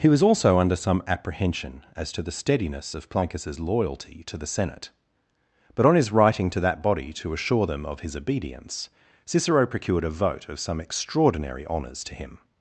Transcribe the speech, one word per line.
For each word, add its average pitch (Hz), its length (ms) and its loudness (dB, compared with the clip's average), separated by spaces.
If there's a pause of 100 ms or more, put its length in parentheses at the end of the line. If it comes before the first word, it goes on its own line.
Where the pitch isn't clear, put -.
He 156 80 6
was 147 140 6
also 190 340 6
under 90 180 4
some 90 300 0
apprehension 85 800 -4 (100)
as 82 160 -6
to - 100 -8
the 80 100 -6
steadiness 82 640 -4
of 78 140 -12
Plancus's 85 500 -4
loyalty 82 680 -4
to - 100 -10
the 78 100 -10
senate; - 440 -6 (840)
but 117 100 2
on 170 120 8
his 110 160 2
writing 107 380 6
to 92 100 -2
that 87 200 0
body 80 340 0
to - 180 -6
assure 110 340 0
them 73 180 -4
of 73 180 -8
his 76 140 -8
obedience, 71 760 -8 (340)
Cicero 156 400 4
procured 95 400 0
a 80 60 -2
vote 78 380 -2
of 73 100 -10
some 80 200 -4
extraordinary 80 880 0
honours 71 380 -6
to - 100 -12
him. - 240 -12 (240)